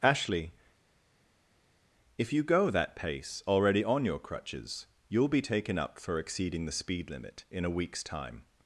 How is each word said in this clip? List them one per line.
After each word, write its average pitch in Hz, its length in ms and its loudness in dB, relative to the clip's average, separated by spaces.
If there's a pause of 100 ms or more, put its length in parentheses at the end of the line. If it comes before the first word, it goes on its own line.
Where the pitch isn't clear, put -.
Ashley, 92 500 2 (1600)
if 120 160 0
you 151 100 2
go 175 260 4
that 90 280 0
pace - 500 -6
already 98 380 6
on 131 200 2
your 82 140 0
crutches, - 680 -10 (200)
you'll 120 200 2
be 143 120 2
taken 107 380 -2
up - 220 -4
for 85 180 -2
exceeding 82 480 -4
the 76 60 -4
speed 87 400 -6
limit - 400 -14
in 90 120 -4
a 87 60 0
week's 87 320 -4
time. 62 400 -10 (240)